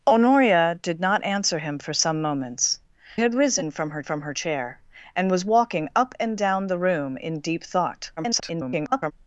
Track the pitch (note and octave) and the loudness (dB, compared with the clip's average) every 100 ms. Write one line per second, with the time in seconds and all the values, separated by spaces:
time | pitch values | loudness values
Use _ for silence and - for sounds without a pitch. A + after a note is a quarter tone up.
0 | - A3+ A#3+ C#4 B3+ F3 E3 E3+ - E3 | 6 6 6 6 6 6 4 0 -4 -2
1 | F#3 G3+ - G3+ G3 E3 D3+ D3 - D3 | 0 0 0 -2 -2 -4 -4 -6 -4 -2
2 | E3 D#3 D#3 C#3+ B2+ B2 - - _ _ | 0 0 -2 -2 -6 -4 -4 -4 _ _
3 | - - A#3+ A#3+ C#4+ G#3 D#3+ - D#3 D3+ | -10 -2 0 2 2 2 -4 -4 -6 -6
4 | C#3 D3+ D3 C3+ E3+ D3 A#2+ - - - | -6 -6 -6 -6 -4 -4 -6 -10 -20 -20
5 | - - F#3+ F#3 F#3+ A3+ A#3 F3 D#3 - | -10 -2 0 0 4 4 4 -2 -2 0
6 | B3+ - A3+ G#3+ G3 F#3+ F#3+ F3+ F#3 E3 | 0 -2 -4 0 0 0 -2 0 0 0
7 | C#3 C3 D#3+ D#3+ E3 E3+ - F3+ D#3+ - | -2 -6 -6 -6 -4 -6 -2 -2 -2 -4
8 | - - A#3+ A3+ - E3 C3 D3+ D3+ C4+ | -14 -8 -4 -4 -4 -6 -4 -4 -2 -2
9 | D#3 _ | -4 _